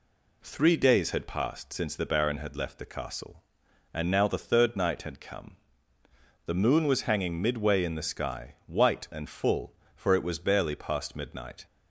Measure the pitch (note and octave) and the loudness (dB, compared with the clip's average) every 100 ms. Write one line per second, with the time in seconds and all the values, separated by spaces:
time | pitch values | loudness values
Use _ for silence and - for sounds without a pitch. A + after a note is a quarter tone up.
0 | _ _ _ _ - - D#3 D3+ C3 A2+ | _ _ _ _ -16 2 4 6 6 6
1 | E2+ D2+ - D2+ B1+ - - - D#2+ - | 4 -2 -4 -4 -4 -6 -12 -6 -6 -4
2 | D#2+ D#2 D2+ C#2 D2 C#2+ C#2 - - - | 0 2 2 -2 -6 -6 -6 -8 -10 -8
3 | B1 - - - _ _ _ _ _ D#2+ | -8 -10 -12 -18 _ _ _ _ _ -4
4 | E2+ F#2+ G2+ - - A#2 A#2+ G2+ F2 D2+ | 0 2 2 0 2 4 4 2 -2 -2
5 | E2 C2+ - G1+ - - _ _ _ _ | -8 -12 -14 -14 -14 -20 _ _ _ _
6 | _ _ _ _ - F2 G#2+ D#3 D#3 C3 | _ _ _ _ -4 2 4 4 4 0
7 | - G#2 F2+ E2 G#2+ B2 G#2 G2 F2 D#2+ | 0 0 0 0 0 2 2 2 2 -2
8 | - - C#2+ A#1+ C2+ - - F2 B2 D#2+ | -6 -4 -4 -6 -12 -18 -6 2 2 2
9 | - D#2 D2+ - B2+ E2 A#1+ _ _ _ | -8 -10 -10 -2 0 0 -4 _ _ _
10 | G2+ F#2 F2 D#2+ - G2+ E2 D2+ - D2+ | 2 4 2 -2 2 2 2 -4 -4 -4
11 | - - C#2+ C2+ A#1+ - - _ _ | -4 -10 -10 -10 -14 -16 -20 _ _